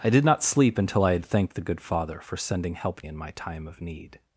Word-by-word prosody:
I 110 - +3
did 135 +5 +6
not 155 -1 +5
sleep 125 -7 +4
until 100 0 +1
I 90 -1 +4
had 85 -1 -2
thanked 100 -3 0
the - - -7
good - - -5
Father 80 -2 -4
for - - -10
sending 90 -2 -4
help 85 - -6
in 75 0 -12
my 80 0 -10
time 80 -3 -11
of 85 - -19
need. 80 -4 -13
90 Hz, 260 wpm, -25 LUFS, 80-100 Hz, -, did